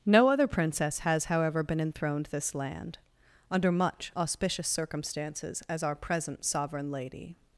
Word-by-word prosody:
'No 220 +5 +9
other 275 +1 +5
princess 160 - 0
has, 160 -3 +2
however, 160 -1 +1
been 160 +1 -2
enthroned 150 -1 -2
this 145 +1 -2
land, 140 +4 -7 0.5
under 185 -1 +4
much 180 0 0
auspicious 175 +1 -1
circumstances 150 -1 -3
as 165 0 -3
our 145 -1 0
present 150 -2 -4
sovereign 145 -1 -1
lady. 135 +5 -9
160 Hz, 145 wpm, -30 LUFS, 150-175 Hz, 0.5 s, No